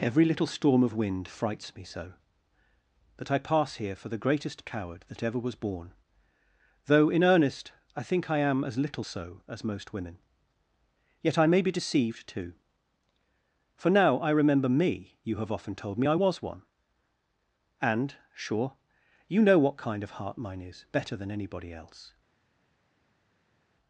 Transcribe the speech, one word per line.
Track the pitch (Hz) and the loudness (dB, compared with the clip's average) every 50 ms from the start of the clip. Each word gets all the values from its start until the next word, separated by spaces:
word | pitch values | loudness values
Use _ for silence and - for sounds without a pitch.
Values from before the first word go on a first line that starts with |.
Every | - 120 113 156 165 | -2 2 4 4 4
little | 160 156 - 170 | 4 2 0 -2
storm | - - - - 147 127 127 | -4 -4 2 4 4 6 6
of | 127 117 107 | 4 2 0
wind | 110 110 101 95 92 90 | -2 -2 -2 -2 -4 -6
frights | - - - 117 107 107 - - - _ | -10 -8 -4 -4 -4 -4 -6 -12 -18 _
me | 101 95 | -16 -16
so, | - - 90 85 95 95 _ _ _ _ _ _ _ _ _ _ _ _ _ _ _ _ _ _ _ _ | -12 -12 -12 -12 -12 -16 _ _ _ _ _ _ _ _ _ _ _ _ _ _ _ _ _ _ _ _
that | - 143 - | -16 -4 -2
I | 139 | -2
pass | 139 139 - 160 156 147 143 - | -2 0 0 0 0 0 0 -6
here | - 110 98 95 | -8 -8 -8 -8
for | - - 110 | -8 -8 -8
the | 117 | -8
greatest | 107 - 139 147 143 - 151 - - _ | -2 0 0 0 0 -2 -8 -12 -12 _
coward | - - 110 95 87 85 87 - _ | -10 -10 -8 -8 -8 -12 -14 -16 _
that | 110 - | -10 -6
ever | 117 117 110 | -6 -4 -4
was | 123 117 127 117 | -2 -4 -6 -6
born, | _ 117 104 95 87 85 87 - _ _ _ _ _ _ _ _ _ _ _ _ _ _ _ _ _ _ | _ -6 -6 -6 -6 -10 -14 -20 _ _ _ _ _ _ _ _ _ _ _ _ _ _ _ _ _ _
though, | - 147 151 151 160 | 4 6 6 6 4
in | - 165 180 | 4 4 6
earnest, | 180 185 170 151 127 - - - - _ _ _ _ _ | 6 6 6 6 4 0 -6 -16 -18 _ _ _ _ _
I | - | -12
think | - - 185 180 165 | -6 -2 -2 -2 -2
I | - 156 147 | -2 -2 0
am | 143 143 135 131 143 | 2 2 0 0 -2
as | 139 107 123 | -2 -2 -2
little | 143 151 - - | -4 -4 -4 -8
so | 113 - - 101 85 87 90 95 _ - | -10 -8 -8 -10 -10 -10 -14 -18 _ -14
as | 110 104 - | -12 -8 -6
most | 110 104 98 - - - | -6 -6 -6 -10 -10 -10
women, | 101 90 85 87 - _ _ _ _ _ _ _ _ _ _ _ _ _ _ _ _ _ _ _ _ | -8 -8 -10 -12 -18 _ _ _ _ _ _ _ _ _ _ _ _ _ _ _ _ _ _ _ _
yet | - 160 143 | -2 0 2
I | 165 156 | 4 4
may | 156 175 190 | 6 6 4
be | 180 190 170 | 2 2 -2
deceived, | 175 - - - 151 120 113 110 - - - | -2 -6 0 0 2 2 2 -4 -8 -18 -12
too, | - 107 90 87 85 _ _ _ _ _ _ _ _ _ _ _ _ _ _ _ _ _ _ _ _ _ _ _ _ | -10 -8 -8 -8 -12 _ _ _ _ _ _ _ _ _ _ _ _ _ _ _ _ _ _ _ _ _ _ _ _
for | _ - 170 | _ 0 4
now | 190 202 190 156 127 135 | 4 6 6 4 4 2
I | 165 151 | 0 2
remember | 151 151 147 147 143 139 131 127 | 2 4 4 4 4 4 2 2
me | 123 143 180 175 98 87 90 _ _ _ _ | 2 2 2 0 -2 -4 -10 _ _ _ _
you | 113 107 | -6 -4
have | 101 107 101 | -4 -4 -4
often | 110 95 - - 98 | -6 -6 -6 -10 -10
told | - - 101 98 104 | -8 -8 -6 -2 0
me | 131 | 0
I | 143 156 | 2 2
was | 170 196 190 165 - - | 2 2 0 0 -2 -8
one, | 90 - 92 _ _ _ _ _ _ _ _ _ _ _ _ _ _ _ _ _ _ _ _ _ _ _ _ | -10 -10 -10 _ _ _ _ _ _ _ _ _ _ _ _ _ _ _ _ _ _ _ _ _ _ _ _
and, | 139 120 110 113 135 139 - - _ _ _ | 0 0 2 0 -2 -4 -6 -14 _ _ _
sure, | - - - 113 107 123 135 _ _ _ _ _ _ _ _ _ _ _ _ | -14 -8 -4 -4 -4 -4 -4 _ _ _ _ _ _ _ _ _ _ _ _
you | 165 208 | 2 4
know | 220 196 196 170 | 6 8 8 8
what | 135 139 139 | 6 4 0
kind | - - 120 107 104 101 | -2 -6 -6 -4 -4 -6
of | - | -8
heart | - - 104 - - | -10 -10 -10 -10 -8
mine | - 120 98 95 92 | -8 -10 -8 -8 -10
is | 90 90 90 - - _ | -12 -14 -16 -20 -20 _
better | - 143 - - 120 | -6 -6 -4 -4 -10
than | 95 98 98 | -8 -8 -8
anybody | 107 104 101 92 - 90 87 87 | -6 -6 -8 -8 -10 -12 -12 -12
else. | 85 82 78 - - - - - _ _ _ _ _ _ _ _ _ _ _ _ _ _ _ _ _ _ _ _ _ _ _ _ _ _ _ _ _ _ _ _ _ _ _ | -14 -16 -18 -20 -20 -20 -20 -20 _ _ _ _ _ _ _ _ _ _ _ _ _ _ _ _ _ _ _ _ _ _ _ _ _ _ _ _ _ _ _ _ _ _ _